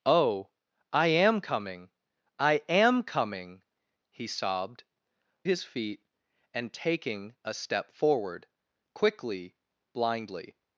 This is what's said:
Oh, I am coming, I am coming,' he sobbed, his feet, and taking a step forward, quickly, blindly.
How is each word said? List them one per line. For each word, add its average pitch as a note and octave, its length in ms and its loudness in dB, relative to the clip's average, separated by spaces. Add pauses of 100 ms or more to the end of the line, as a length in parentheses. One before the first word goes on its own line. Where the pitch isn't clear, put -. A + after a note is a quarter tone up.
Oh, B2+ 440 4 (420)
I D#3 160 4
am F#3+ 340 4
coming, F#2+ 500 -8 (480)
I D3 280 2
am A3+ 360 4
coming,' F#2+ 580 -6 (480)
he - 160 -10
sobbed, G2+ 580 -6 (580)
his F3+ 200 -2
feet, G#2+ 380 -6 (520)
and A#2+ 220 -6
taking A#2+ 600 -4 (100)
a A2 100 -6
step - 380 -4
forward, G#2 560 0 (460)
quickly, A2+ 600 -2 (380)
blindly. A2+ 640 -4 (220)